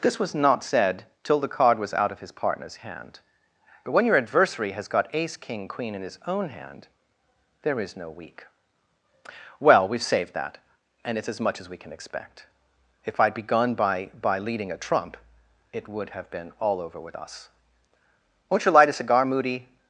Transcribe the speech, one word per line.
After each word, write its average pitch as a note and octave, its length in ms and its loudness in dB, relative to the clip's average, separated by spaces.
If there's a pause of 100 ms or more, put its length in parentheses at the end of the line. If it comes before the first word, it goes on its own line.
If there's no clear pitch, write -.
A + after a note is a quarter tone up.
This B3 180 0
was F#3 140 -2
not C#3 320 2
said F#2+ 400 0 (200)
till D3+ 180 2
the C3+ 80 -4
card A#2+ 280 4
was G#2 160 -6
out G2+ 200 0
of - 80 -14
his F#2+ 100 -14
partner's - 460 -6
hand. F2 420 -16 (640)
"But B2+ 80 -6
when F#3+ 140 6
your G#3 120 4
adversary B2 540 2
has G2+ 160 -8
got - 260 0
ace, D#3+ 220 -4
king, G#2 320 -10
queen A2+ 260 -8
in G2 100 -8
his - 220 -10
own F#3 260 -4
hand C#2 360 -16 (760)
there C3+ 180 0
is F#2+ 160 -8
no E2+ 120 -10
weak. D#2+ 360 -16 (1120)
Well, A2+ 300 8
we've A#2 240 -2
saved F2+ 220 0
that, D2 240 -8 (440)
and A2+ 160 -4
it's G#2 80 -8
as A2 140 -8
much G#2+ 180 0
as F2 100 -16
we F2+ 80 -12
can E2+ 140 -18
expect. - 560 -14 (580)
If - 140 -6
I'd A2 140 4
begun A#2 420 0
by G2 360 -2 (100)
by G2 180 0
leading G#2 320 -6
a E2 60 -6
trump G2 400 -4 (560)
it A2+ 160 -10
would G#2 220 -8
have F#2 200 -14
been E2+ 300 -12
all G2+ 180 0
over E2 220 -10
with E2 160 -14
us. - 340 -16 (1000)
Won't - 160 2
you F#3+ 40 6
light D3+ 180 8
a C#3 40 -4
cigar, B2 320 2
Moody?" B2+ 460 -4 (200)